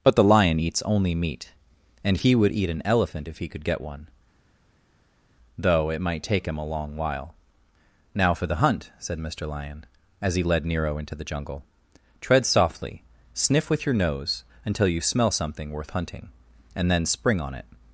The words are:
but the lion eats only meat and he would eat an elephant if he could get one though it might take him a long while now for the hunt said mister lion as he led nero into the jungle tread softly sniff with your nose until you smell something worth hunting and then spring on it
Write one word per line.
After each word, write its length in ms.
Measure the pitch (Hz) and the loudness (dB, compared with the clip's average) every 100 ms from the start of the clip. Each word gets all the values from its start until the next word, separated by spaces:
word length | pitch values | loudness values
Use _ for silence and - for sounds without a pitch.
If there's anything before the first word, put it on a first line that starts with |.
but 120 | 135 | 6
the 80 | - | 6
lion 360 | 101 110 92 80 | 8 8 6 4
eats 220 | 82 - | 0 -2
only 320 | - 107 92 | 0 0 2
meat 400 | 85 85 64 - _ _ _ _ _ | 0 -2 -4 -14 _ _ _ _ _
and 140 | 101 92 | -2 2
he 160 | 127 | 4
would 180 | 123 101 | 4 4
eat 180 | 107 90 | 2 -4
an 120 | 80 | -4
elephant 440 | 98 117 95 78 76 | 0 0 0 -4 -10
if 100 | 78 | -10
he 100 | 85 | -10
could 160 | - | -6
get 180 | 80 82 | -4 -4
one 280 | 76 71 80 _ _ _ _ _ _ _ _ _ _ _ _ _ _ - | -6 -12 -18 _ _ _ _ _ _ _ _ _ _ _ _ _ _ -2
though 320 | 90 82 78 | 2 2 2
it 120 | 80 | -2
might 220 | 90 80 | -2 -4
take 240 | - 98 - | -2 -2 -2
him 100 | 76 | -6
a 100 | 76 | -4
long 280 | 78 73 | -6 -6
while 400 | 76 80 69 76 - _ _ _ _ _ _ _ | -4 -4 -4 -10 -18 _ _ _ _ _ _ _
now 180 | 101 92 | 2 2
for 140 | 85 82 | 2 -2
the 160 | 82 | 2
hunt 280 | 151 110 - _ | 2 0 -8 _
said 220 | - 80 | -10 -6
mister 260 | 80 - | -8 -8
lion 400 | 78 73 71 76 - _ _ _ | -8 -8 -10 -14 -18 _ _ _
as 160 | 101 87 | -2 0
he 60 | |
led 220 | 85 82 | 2 0
nero 320 | 80 82 76 73 | 0 0 0 -2
into 200 | 73 76 | -6 -10
the 100 | 76 | -8
jungle 380 | 73 71 71 - _ _ _ _ _ | -8 -8 -12 -14 _ _ _ _ _
tread 240 | - 131 | 4 4
softly 580 | - - 85 - - - _ _ _ | 4 2 2 0 -12 -12 _ _ _
sniff 360 | - - 139 - | -6 0 0 2
with 160 | 151 | -2
your 100 | 147 | 0
nose 500 | 117 87 69 73 - _ - | 2 2 0 -6 -8 _ -10
until 220 | 104 104 98 | -6 2 2
you 140 | 85 | 2
smell 320 | - 123 113 | -2 0 0
something 400 | - 76 76 76 | 0 -6 -6 -8
worth 180 | 76 78 | -8 -6
hunting 380 | 92 87 - - - _ - _ - | -6 -6 -10 -16 -20 _ -20 _ -2
and 160 | 90 | 0
then 140 | 87 82 | 2 0
spring 340 | - 131 98 | -2 -2 -2
on 160 | 69 65 | -4 -10
it 100 | - - - | -14 -20 -20